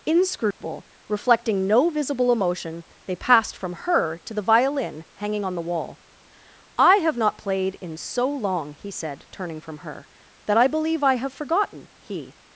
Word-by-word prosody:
Inscrutable, 325 Hz, -, 0 dB, 0.2 s
reflecting 210 Hz, -2 st, +2 dB
no 245 Hz, +11 st, +5 dB
visible 285 Hz, -5 st, +1 dB
emotion, 175 Hz, -6 st, -1 dB, 0.2 s
they 185 Hz, -, -3 dB
passed 225 Hz, +3 st, +4 dB
from 180 Hz, -2 st, -6 dB
her 170 Hz, -, 0 dB
to -, -, -8 dB
the 210 Hz, -, -2 dB
violin 230 Hz, -, +2 dB
hanging 205 Hz, 0 st, -3 dB
on 190 Hz, -1 st, -3 dB
the 175 Hz, -, -4 dB
wall. 170 Hz, 0 st, -5 dB, 0.8 s
"I 385 Hz, -, +8 dB
have 320 Hz, -8 st, 0 dB
not 220 Hz, -2 st, +1 dB
played 190 Hz, -1 st, -2 dB
in 165 Hz, -4 st, -10 dB
so 245 Hz, +9 st, -1 dB
long," 190 Hz, -, -3 dB
he 200 Hz, +7 st, -12 dB
said, 155 Hz, -7 st, -7 dB
turning 165 Hz, -4 st, -8 dB
from 155 Hz, -1 st, -12 dB
her, 155 Hz, -4 st, -12 dB, 0.4 s
"that 210 Hz, +1 st, +3 dB
I 240 Hz, -, +8 dB
believe 315 Hz, +2 st, 0 dB
I 270 Hz, -1 st, +5 dB
have 265 Hz, +2 st, -4 dB
forgotten." 330 Hz, +8 st, -2 dB
He -, -, -10 dB
210 Hz, 165 wpm, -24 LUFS, 180-270 Hz, 0.8 s, I